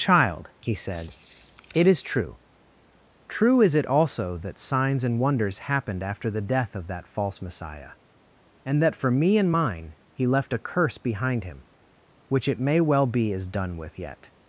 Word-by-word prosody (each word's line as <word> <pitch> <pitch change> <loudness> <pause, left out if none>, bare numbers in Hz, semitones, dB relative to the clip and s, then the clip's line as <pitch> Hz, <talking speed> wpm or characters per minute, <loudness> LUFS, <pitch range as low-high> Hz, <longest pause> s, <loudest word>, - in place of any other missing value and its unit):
"Child," - - +4
he 115 - -2
said, 85 -5 -7 0.6
"it 170 +2 +6
is 185 -7 +6
true. - - -3 0.9
True 240 +3 +4
is 185 -8 +6
it 150 - +3
also 130 - +1
that - - -10
signs 135 -1 0
and 120 -2 0
wonders 120 -7 0
happened 125 -10 -1
after 100 +3 -4
the 110 +1 -3
death 125 +1 -1
of 90 -4 -8
that 90 -1 -9
false 100 -2 -4
Messiah, 80 -6 -10 0.7
and 145 +3 +1
that 160 -1 +3
for 130 - 0
me 165 - +4
and 190 -5 +3
mine 90 - -1
He 130 - -2
left 135 0 +1
a - - -1
curse 170 +2 -1
behind 120 -1 -2
Him 70 -8 -14 0.6
which 135 -1 0
it 140 - 0
may 145 +6 +2
well 145 -4 +4
be 115 -3 0
is 95 -1 -4
done 95 -2 -5
with 80 -1 -12
yet. - - -12
125 Hz, 180 wpm, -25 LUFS, 95-140 Hz, 0.9 s, it